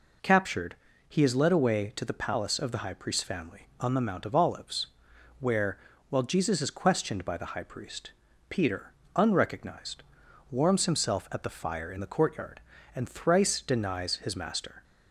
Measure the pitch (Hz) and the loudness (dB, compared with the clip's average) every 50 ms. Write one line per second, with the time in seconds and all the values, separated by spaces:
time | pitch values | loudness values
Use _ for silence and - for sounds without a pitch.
0 | _ _ _ _ - - 190 190 190 - - 95 85 87 - _ _ _ _ _ | _ _ _ _ 4 6 6 6 6 2 -6 -6 -6 -6 -10 _ _ _ _ _
1 | _ _ - 160 147 131 120 131 147 170 185 165 131 120 110 107 101 - - - | _ _ 2 4 4 4 6 4 4 6 6 6 6 4 4 2 0 -2 -4 -6
2 | 120 - - - - - - 123 104 98 - - 151 123 117 101 107 98 87 - | -6 -6 -6 -6 -4 -2 -2 -2 0 -2 -2 -4 -2 -4 -4 -4 -6 -6 -8 -6
3 | - 110 104 - - - 98 87 85 85 90 - - - - _ - 123 127 135 | -6 -4 -4 -4 -4 -6 -10 -10 -10 -14 -18 -20 -20 -20 -10 _ -2 0 0 0
4 | 123 107 90 90 - 107 113 160 175 143 101 - - - - - - - _ _ | -2 -2 -4 -6 -6 0 2 4 4 4 0 -4 -12 -8 -8 -8 -8 -8 _ _
5 | _ _ - - - - - - 131 123 117 107 104 98 95 - - - - _ | _ _ -20 -20 -20 -20 -16 -6 -2 0 2 2 0 0 -2 -6 -18 -20 -20 _
6 | _ _ - 131 127 - - 185 180 - 208 143 147 117 - - - 185 185 - | _ _ -2 -2 0 2 0 2 2 2 0 0 -2 -6 -8 0 2 2 2 2
7 | - - 113 95 - - 87 85 92 - - 90 - - - - 101 - - - | -4 -6 -6 -6 -4 -6 -6 -6 -6 -8 -8 -10 -10 -10 -14 -16 -16 -14 -14 -14
8 | - - - _ _ _ _ _ _ _ - - 165 117 98 - - - _ _ | -14 -16 -20 _ _ _ _ _ _ _ -2 0 2 2 0 -2 -8 -16 _ _
9 | _ _ _ - 202 226 202 156 117 - - - - - - - - - - - | _ _ _ 4 4 6 6 4 2 2 -2 -12 -12 -14 -14 -12 -12 -12 -12 -12
10 | - - - - - - - - _ _ 127 120 151 180 196 185 - - 156 - | -16 -20 -20 -20 -20 -20 -20 -20 _ _ 0 2 4 4 4 4 2 0 0 0
11 | - - 104 92 - - - - - 98 - - - 82 82 80 80 85 95 95 | 0 0 0 -2 -2 -6 -10 -6 -6 -8 -8 -6 -6 -6 -6 -6 -8 -8 -8 -8
12 | 98 - - - 160 - - - 92 - - - - - - - - - - 131 | -8 -6 0 0 0 0 0 -8 -12 -12 -14 -20 -20 -20 -20 -20 -20 -12 -8 -6
13 | 123 - - - - 165 170 190 202 - - - - - 107 117 104 95 92 90 | -6 -6 -8 -2 2 4 4 6 4 2 0 -4 0 0 0 0 0 -2 -4 -4
14 | 90 90 - - - 113 92 92 85 - - - - - - - _ _ _ _ | -4 -4 -6 -4 -6 -6 -6 -6 -8 -6 -8 -10 -10 -10 -18 -20 _ _ _ _
15 | _ _ | _ _